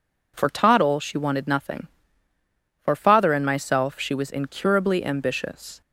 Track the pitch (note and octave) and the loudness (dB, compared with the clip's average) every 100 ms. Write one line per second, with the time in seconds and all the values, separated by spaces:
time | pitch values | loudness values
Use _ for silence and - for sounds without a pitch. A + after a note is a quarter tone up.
0 | _ _ _ - - - G#3 A#3+ D3 D3 | _ _ _ -4 -2 2 4 6 4 0
1 | - D3+ C#3+ C#3 C#3 C#3 - - - _ | -4 -4 -2 -2 0 -2 -2 -12 -14 _
2 | _ _ _ _ _ _ _ _ - D3 | _ _ _ _ _ _ _ _ -4 0
3 | G3+ G#3+ F#3 C#3+ C#3 C#3 - C3+ C3+ - | 4 6 4 0 0 -2 0 0 0 -6
4 | - C3+ C#3 C#3 C#3 - G3 G3 F#3+ F#3 | -6 -6 -4 -6 -8 -4 0 2 2 -2
5 | - C#3+ C3 - - - - - _ | -2 -2 -4 -4 -10 -12 -18 -20 _